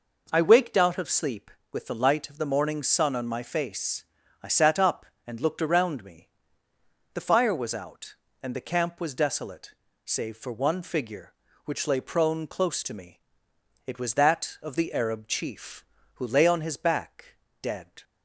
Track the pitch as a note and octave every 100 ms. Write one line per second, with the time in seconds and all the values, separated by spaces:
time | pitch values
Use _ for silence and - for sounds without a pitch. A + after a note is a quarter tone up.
0 | _ _ _ D#3+ E3 A#3+ - G3 F3+ E3+
1 | D#3+ - D3 G#2+ - _ _ C3+ - A2+
2 | B2+ D3+ D3+ D3 D3 C#3 D3+ D3+ C#3 -
3 | D3+ B2+ A#2+ A#2 A#2+ D#3+ B2+ F#2+ - -
4 | _ _ _ _ G2+ - D#3 D#3 F#3+ -
5 | - _ - A#2 D3+ D3+ D#3 F3 F3+ C#3
6 | F#2+ E2+ _ _ _ _ _ _ _ _
7 | _ F3+ - G#3+ B3 D#3 A#2 G#2+ F2 -
8 | - - _ _ C3 B2 - F3 E3+ -
9 | E3 C3 D3 - A2 E2+ - _ _ _
10 | - - A2+ G#2+ C3 A2 C#3 F3+ E3+ D#3+
11 | A2+ G2+ E2+ _ _ _ - C#3+ - C3+
12 | - E3+ D#3+ D#3+ D#3 - F#3 - - G#2+
13 | F2+ _ _ _ _ _ _ _ - B2+
14 | A#2+ - D3 E3 - - D3+ C3 E3 C#3+
15 | A2+ A2 G#2+ - D3+ G2 - - _ _
16 | _ _ A#2+ C3 E3+ E3+ D#3+ C#3 E3+ D#3
17 | - - - _ _ _ B2 G2+ F2 -
18 | _ _